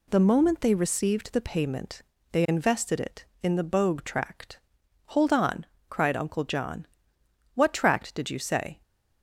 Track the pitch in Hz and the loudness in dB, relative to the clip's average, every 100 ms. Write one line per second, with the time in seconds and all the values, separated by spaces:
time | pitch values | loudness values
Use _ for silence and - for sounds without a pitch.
0 | _ 196 190 254 330 330 233 196 175 - | _ 4 6 6 4 2 2 2 0 0
1 | 196 214 - 240 - 170 143 131 - - | 0 -2 -2 -6 -4 -4 -4 -6 -10 -16
2 | _ _ _ 165 165 165 226 233 - 156 | _ _ _ 0 0 2 0 0 -2 -4
3 | - - - _ 180 175 165 190 196 151 | -4 -10 -20 _ -2 -2 0 0 2 0
4 | - - - - - - _ _ _ _ | -6 -6 -6 -10 -20 -20 _ _ _ _
5 | _ 294 302 277 175 - - _ _ - | _ 0 2 2 0 -4 -14 _ _ -2
6 | 147 131 156 - 143 147 127 - 160 _ | -2 0 -4 -4 -4 -4 -6 -10 -16 _
7 | _ _ _ _ _ - 311 - 208 - | _ _ _ _ _ 0 0 4 2 2
8 | - - 135 135 - 151 - - _ _ | -4 -8 -8 -8 -2 -4 -4 -14 _ _
9 | _ _ | _ _